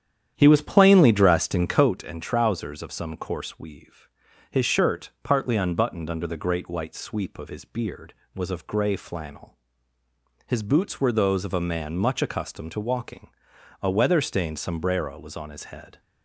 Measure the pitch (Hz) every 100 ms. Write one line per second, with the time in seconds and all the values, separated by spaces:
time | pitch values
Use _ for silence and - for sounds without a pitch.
0 | _ _ _ _ 143 151 - - 190 196
1 | 135 104 95 85 - 90 87 - 139 92
2 | - 82 - 117 117 92 78 76 80 -
3 | 82 78 - 82 - - 80 71 - _
4 | _ _ _ _ _ 131 123 - 160 87
5 | - _ - 139 131 110 90 85 113 82
6 | 82 82 80 80 87 90 87 82 80 -
7 | - 107 95 - 76 80 - 113 107 -
8 | 80 _ _ 95 90 87 - 107 104 98
9 | - 85 76 71 - _ _ _ _ _
10 | _ _ _ _ _ 117 104 147 202 -
11 | 131 107 98 98 92 90 87 82 76 85
12 | 113 123 135 - - - 82 107 107 127
13 | - - - _ _ _ - - 95 95
14 | 135 170 - 98 82 78 - 82 90 92
15 | 73 76 78 - 76 76 - 76 - -
16 | _ _